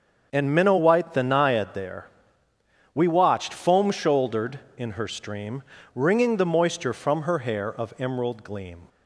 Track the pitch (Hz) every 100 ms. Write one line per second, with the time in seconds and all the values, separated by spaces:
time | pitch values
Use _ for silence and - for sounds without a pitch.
0 | _ _ _ 143 139 156 196 190 160 165
1 | 170 135 127 135 143 117 95 101 92 92
2 | - _ _ _ _ _ _ _ _ 143
3 | 175 165 175 117 - - - 185 202 196
4 | 160 143 127 110 117 135 - - 120 101
5 | 104 - - 104 104 135 - - - 123
6 | 151 220 240 214 175 165 170 - 127 110
7 | 143 156 151 160 120 104 104 - 117 -
8 | 127 127 120 107 - 104 92 85 87 _